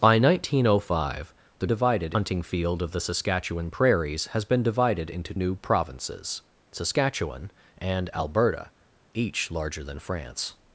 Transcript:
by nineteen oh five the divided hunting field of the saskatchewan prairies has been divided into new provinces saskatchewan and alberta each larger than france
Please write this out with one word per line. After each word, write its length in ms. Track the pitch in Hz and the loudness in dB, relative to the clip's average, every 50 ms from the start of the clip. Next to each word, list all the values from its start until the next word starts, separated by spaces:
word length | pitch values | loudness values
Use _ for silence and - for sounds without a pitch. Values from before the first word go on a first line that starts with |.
by 160 | - 110 113 | 8 8 8
nineteen 480 | 110 120 143 180 175 - - 143 135 123 | 8 8 6 6 4 0 0 2 4 6
oh 140 | 113 104 101 | 6 6 4
five 520 | - - 87 80 76 69 65 - - - _ _ _ _ _ _ | 4 0 0 0 0 -2 -4 -6 -10 -12 _ _ _ _ _ _
the 80 | 95 | -2
divided 480 | 90 117 107 123 123 120 98 85 80 76 | -2 0 2 2 2 2 0 -2 -2 -2
hunting 260 | 107 101 - 98 90 | -2 0 0 -2 -4
field 420 | 85 - - 87 82 85 90 87 | -2 -2 -2 0 0 0 0 -2
of 100 | 90 80 | -2 -2
the 80 | 85 87 | -4 -4
saskatchewan 680 | - - 87 - - 101 92 90 - - 85 85 85 82 | -4 -4 -6 -4 -2 0 -2 -2 -2 -4 -6 -4 -6 -6
prairies 580 | - - 131 131 110 85 80 73 76 80 - | -2 2 4 4 4 4 0 -2 -4 -6 -8
has 180 | - - 110 107 | -4 -4 -4 0
been 180 | - 127 127 | 2 0 2
divided 480 | 117 117 107 123 123 120 104 82 80 78 | 2 2 2 2 2 2 2 -2 -4 -6
into 240 | - 87 80 - - | -6 -8 -8 -6 -4
new 240 | 92 92 92 92 | -2 0 0 -2
provinces 880 | 92 - - 113 90 78 78 67 - - - - - - - - - _ _ _ _ _ _ | -4 0 2 2 2 2 -2 -6 -12 -10 -10 -10 -10 -10 -10 -10 -10 _ _ _ _ _ _
saskatchewan 800 | - - 90 - - 147 139 135 - - - 76 64 67 76 95 _ _ _ - _ | -10 -6 -6 -2 0 0 0 0 -2 -4 -6 -6 -6 -10 -12 -14 _ _ _ -20 _
and 320 | - 92 95 92 92 92 90 - | -8 -4 -2 -2 -2 -2 -4 -4
alberta 580 | - 76 76 76 107 120 110 85 - - - _ _ _ _ _ _ _ _ _ | -4 -4 0 2 2 2 2 0 -2 -10 -14 _ _ _ _ _ _ _ _ _
each 380 | 110 120 92 71 - - - | -4 -4 -2 -2 -6 -6 -4
larger 320 | 82 82 78 78 - 80 71 | -4 -4 -4 -4 -6 -8 -8
than 160 | 69 71 71 | -8 -10 -10
france 560 | - - 92 82 69 60 - - - - - _ _ _ | -6 -6 -6 -6 -6 -10 -10 -10 -10 -10 -12 _ _ _